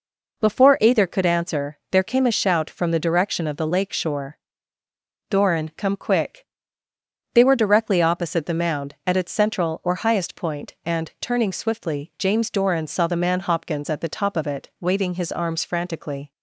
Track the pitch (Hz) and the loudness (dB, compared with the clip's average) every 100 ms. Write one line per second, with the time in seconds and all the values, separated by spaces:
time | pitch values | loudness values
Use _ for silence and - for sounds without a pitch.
0 | _ _ _ _ 214 - 269 277 220 240 | _ _ _ _ 0 6 6 8 4 4
1 | 190 - 175 170 170 151 143 - _ 185 | 2 0 0 0 0 -4 -4 -8 _ 0
2 | 190 254 254 - 202 170 156 - 170 165 | 2 0 0 0 0 0 -2 -4 0 0
3 | 170 175 196 - 156 147 156 180 196 - | 0 0 0 -2 -4 -2 -2 0 -2 -4
4 | 165 143 139 - _ _ _ _ _ _ | -4 -4 -6 -12 _ _ _ _ _ _
5 | _ _ _ 196 196 165 160 - 202 196 | _ _ _ 0 2 0 -2 -4 -2 -2
6 | - 185 147 - _ _ _ _ _ _ | 0 0 0 -8 _ _ _ _ _ _
7 | _ _ _ 233 247 262 202 208 - 185 | _ _ _ 4 6 4 4 2 4 2
8 | 165 175 170 170 147 165 170 147 139 - | 2 0 -2 -4 -2 -2 -2 -2 -6 -6
9 | - 185 180 - 214 - 165 160 175 180 | -2 -2 -2 0 0 0 -2 -2 -4 -2
10 | 220 220 - - 165 147 - _ - 165 | 0 0 -2 -6 -4 -4 -10 _ -4 -4
11 | 160 _ - 247 208 - - 226 - 147 | -4 _ -4 0 0 -2 -4 -4 -4 -4
12 | 151 _ 190 220 226 196 196 165 156 - | -6 _ 0 0 0 -2 0 -2 -4 -2
13 | 170 175 175 185 180 165 - 147 147 147 | 0 0 0 -2 -2 -4 -2 -6 -4 -4
14 | 165 - 202 170 147 139 - _ 175 190 | -6 -4 -4 -2 -4 -8 -10 _ -2 0
15 | 180 175 170 - 170 165 - 175 175 165 | -2 -4 -4 -4 -4 -4 -4 -4 -4 -6
16 | - 139 147 _ | -6 -8 -10 _